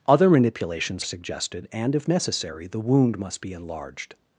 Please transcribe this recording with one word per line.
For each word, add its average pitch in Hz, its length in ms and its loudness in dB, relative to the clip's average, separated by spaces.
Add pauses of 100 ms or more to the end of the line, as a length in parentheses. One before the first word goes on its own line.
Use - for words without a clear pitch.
Other 151 220 6
manipulations 101 720 2
suggested, 87 680 -10
and 117 220 -2
if 147 140 -2
necessary 87 600 -4
the 110 140 -6
wound 120 380 4
must 95 220 -8
be 92 120 -10
enlarged. 80 600 -12 (240)